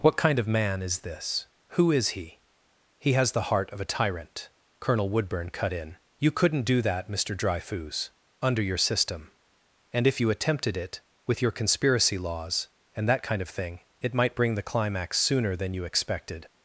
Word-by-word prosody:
What 155 0 +6
kind 150 -6 +4
of 115 - -1
man 110 -4 +1
is 90 0 -1
this? - - -4 0.3
Who 175 -1 +5
is 135 -8 +3
he? 85 -4 -8 0.6
He 140 -1 +2
has 130 -3 +4
the - - 0
heart 95 -2 +1
of 100 - -11
a 100 - -2
tyrant." 90 -4 -3 0.3
Colonel 110 -7 +1
Woodburn 90 -5 -2
cut 95 - -2
in. 85 0 -8 0.2
"You 155 +1 +3
couldn't 155 -4 +2
do 125 +1 +3
that, 95 -5 -2
Mister 105 0 -1
Dryfoos, 85 -3 -3 0.3
under 125 -4 +2
your 95 -2 -2
system. - - +2 0.6
And 120 +2 +3
if 135 - +3
you 115 -3 +2
attempted 120 -4 0
it, - - -7 0.3
with 120 +1 0
your 120 -3 +3
conspiracy 115 -2 +4
laws, 85 0 -3 0.3
and 110 +2 -2
that 130 0 +3
kind 105 -4 -2
of 90 - -8
thing, 85 0 -7 0.2
it 125 0 -3
might 125 0 +2
bring 120 -2 +2
the 100 - -3
climax 100 -6 -1
sooner 120 -10 +3
than 95 +1 -4
you 90 -1 -5
expected. - - -2
105 Hz, 185 wpm, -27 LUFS, 95-125 Hz, 0.6 s, What